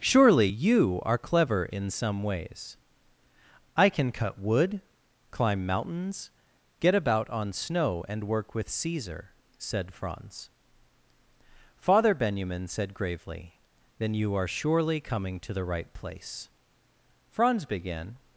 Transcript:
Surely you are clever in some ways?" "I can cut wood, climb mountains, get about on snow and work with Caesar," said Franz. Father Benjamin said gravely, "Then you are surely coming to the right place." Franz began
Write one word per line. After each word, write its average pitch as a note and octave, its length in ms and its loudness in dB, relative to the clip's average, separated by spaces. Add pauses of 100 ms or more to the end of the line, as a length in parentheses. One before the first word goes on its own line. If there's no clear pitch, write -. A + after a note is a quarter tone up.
Surely G#3 440 8
you A2+ 580 2
are A#2 160 0
clever B2+ 460 0
in G2 260 -4
some G2+ 320 -4
ways?" F#2+ 540 -6 (960)
"I F#3+ 140 6
can C3 240 0
cut - 260 -4
wood, C#3 440 0 (500)
climb G2+ 340 0
mountains, E3+ 640 -4 (480)
get F3+ 160 4
about A#2+ 380 0
on G#2+ 200 -4
snow B2+ 560 -2
and G#2 200 -6
work A2 260 -2
with A2 160 -4
Caesar," G2+ 640 -6 (260)
said F#2 340 -6
Franz. - 600 -12 (1300)
Father G#3+ 340 6
Benjamin G2 540 0
said G2 260 -4
gravely, E2+ 640 -6 (400)
"Then A2 160 -2
you G#2+ 220 0
are F#2+ 100 0
surely D#3 540 0
coming F#2+ 400 -4
to - 140 -10
the F#2 100 -2
right F2 300 -4
place." - 540 -12 (800)
Franz A#3 380 0
began F2+ 540 -6 (160)